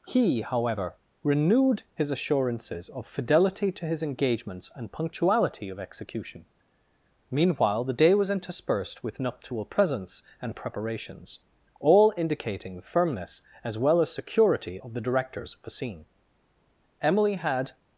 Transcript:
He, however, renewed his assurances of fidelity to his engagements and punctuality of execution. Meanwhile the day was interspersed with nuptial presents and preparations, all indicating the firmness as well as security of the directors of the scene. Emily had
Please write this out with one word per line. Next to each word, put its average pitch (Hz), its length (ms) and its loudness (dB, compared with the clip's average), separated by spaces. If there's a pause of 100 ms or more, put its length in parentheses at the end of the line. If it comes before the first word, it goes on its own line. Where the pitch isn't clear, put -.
He, 185 340 2
however, 113 580 -2 (220)
renewed 196 640 4 (100)
his 143 160 -2
assurances 127 800 -2
of 123 160 -10
fidelity 185 680 2
to - 120 -8
his 156 160 -2
engagements 123 760 -2
and 117 160 -8
punctuality 170 800 0
of 95 100 -10
execution. - 680 -10 (840)
Meanwhile 127 540 2
the 131 100 -2
day 156 220 6
was 202 160 0
interspersed - 720 -4
with 110 160 -6
nuptial 120 460 -4
presents 143 580 -2 (180)
and 113 140 -6
preparations, - 840 -8 (400)
all 202 360 6
indicating 113 600 -4
the 92 60 -12
firmness 147 600 -2 (220)
as 110 120 -4
well 147 240 4
as 156 140 0
security 135 680 0
of 117 140 -14
the 117 80 -4
directors 131 520 -2
of - 80 -18
the - 80 -14
scene. 95 360 -8 (960)
Emily 202 360 2
had 139 380 -2 (240)